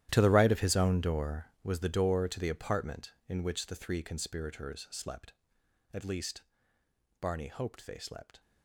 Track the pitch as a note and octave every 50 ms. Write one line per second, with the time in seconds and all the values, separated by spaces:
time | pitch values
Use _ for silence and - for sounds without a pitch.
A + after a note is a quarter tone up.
0 | _ - - A#2+ G#2 G2+ G2 G#2 A2 A2 A2 - - F#2 - G2 F#2 F#2 F#2 F2+
1 | E2 F2 D#2+ D#2 D2 D2 D2+ D#2 - _ _ _ _ G2+ F#2+ E2 F#2+ F2+ F2 G2
2 | F#2+ F#2+ F#2 F#2 F#2 F2+ - - F#2 E2 D#2 - - - G#2+ G2 - - - -
3 | - - _ _ _ - F#2+ F2+ F2 F2+ F2 - - - F#2 - - - F2+ E2+
4 | D#2 - E2+ D#2+ - - - E2 D#2+ D2+ - - C#2+ C#2 C2+ - - _ - -
5 | - - C2 - - - _ _ _ _ _ _ _ _ _ _ _ _ - G2
6 | G2 F#2+ F#2+ F2+ - - - - _ _ _ _ _ _ _ _ _ _ _ _
7 | _ _ _ _ - F2+ E2+ D#2+ D2 C2+ - - B2+ A2+ - - - - - -
8 | - - - - - - _ - _ _ _ _